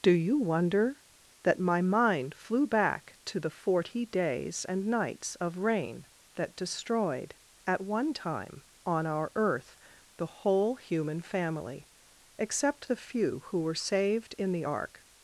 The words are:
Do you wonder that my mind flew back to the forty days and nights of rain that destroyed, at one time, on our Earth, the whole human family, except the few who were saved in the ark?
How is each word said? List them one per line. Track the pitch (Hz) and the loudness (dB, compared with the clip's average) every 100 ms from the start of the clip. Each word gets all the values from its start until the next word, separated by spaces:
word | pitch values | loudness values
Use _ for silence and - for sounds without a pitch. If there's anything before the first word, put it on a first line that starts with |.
Do | 202 | 6
you | 175 165 294 | 6 4 2
wonder | 190 160 175 196 233 285 - - - - | 2 2 4 4 2 -2 -18 -20 -20 -2
that | 180 - | 0 2
my | 185 175 | 2 4
mind | 185 208 233 165 131 | 4 4 4 2 -2
flew | - - 233 | -8 -2 0
back | 285 220 185 - - - | 2 4 2 0 -10 -16
to | - 190 | -8 -4
the | 156 | -4
forty | - - 180 170 233 240 | -2 2 2 2 -6 -2
days | 185 170 123 71 - | 0 0 -2 -4 -8
and | - 185 202 | -4 -2 0
nights | 233 147 - - - | 0 -2 -4 -10 -4
of | 175 175 | -6 -2
rain | 214 220 113 123 - - - | 0 0 -2 -10 -16 -20 -14
that | - 160 | -6 -6
destroyed, | - 180 - - 226 190 127 - - - - - | -6 -8 -8 -2 0 0 -2 -8 -16 -20 -8 -2
at | 185 | -2
one | 196 214 302 | 0 -2 -2
time, | 277 180 131 - 139 - - | -4 -4 -6 -6 -14 -20 -10
on | - 165 | -2 0
our | 160 151 156 | 0 -2 -2
Earth, | - 214 131 - - - - - | 0 0 0 -6 -20 -20 -20 -20
the | - | -8
whole | 165 - 208 190 214 | -8 -2 2 4 2
human | 254 - 165 151 160 | -2 -2 -2 -2 -6
family, | 170 196 170 156 110 143 - - - - - - | -4 -2 -2 -4 -6 -10 -16 -20 -20 -20 -20 -6
except | 214 - 285 294 - | -4 0 0 -2 -4
the | 240 | -4
few | - 240 175 135 - | -2 0 0 -2 -4
who | 180 | -2
were | 160 | -2
saved | 165 - 196 196 220 - - | -2 0 0 2 0 -4 -4
in | 190 | -2
the | 175 | -2
ark? | 147 143 - - - - | -2 -4 -6 -12 -20 -20